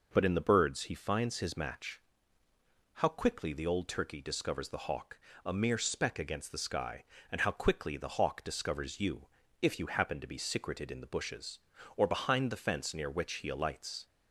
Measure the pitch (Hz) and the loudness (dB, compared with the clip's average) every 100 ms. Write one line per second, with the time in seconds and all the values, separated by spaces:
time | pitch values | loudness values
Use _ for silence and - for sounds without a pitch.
0 | _ - 92 85 80 101 76 69 - 85 | _ 4 6 4 8 8 8 2 -6 -6
1 | - 107 120 - 90 - 71 - - - | 0 0 0 -2 -4 -2 -4 -4 -12 -12
2 | _ _ _ _ _ _ _ _ _ - | _ _ _ _ _ _ _ _ _ 2
3 | 160 - 240 - 80 73 82 90 87 - | 2 4 0 2 -4 0 2 2 0 -2
4 | 90 76 71 76 - 71 - 73 - 67 | -4 -4 -6 -4 -2 -4 -4 -6 -4 -4
5 | - - - - 90 95 113 117 - - | -4 -20 -20 -8 -4 0 2 2 0 0
6 | 135 - 76 76 - - - 73 60 58 | -2 -2 -4 -6 -6 -6 -2 -2 -2 -8
7 | - - - 95 101 - - - - 71 | -16 -20 -8 0 0 4 2 2 -4 -4
8 | 69 - 87 - - - - 73 69 - | -4 2 2 2 -8 -4 -2 -2 -4 -2
9 | 95 64 - _ _ _ 123 - 87 - | -2 -2 -10 _ _ _ -2 0 -2 0
10 | 95 76 65 69 - - - 71 71 65 | 0 -2 -6 -8 -4 -4 -4 -6 -6 -8
11 | 64 - - 58 - - _ - - - | -4 -4 -4 -8 -12 -14 _ -20 -14 2
12 | 101 92 - 131 131 110 - 80 - 80 | 4 4 2 2 2 0 0 0 -2 -4
13 | 71 78 80 - 73 69 76 69 - - | -2 0 -2 -4 -4 0 -2 -2 -10 -10
14 | - _ _ | -12 _ _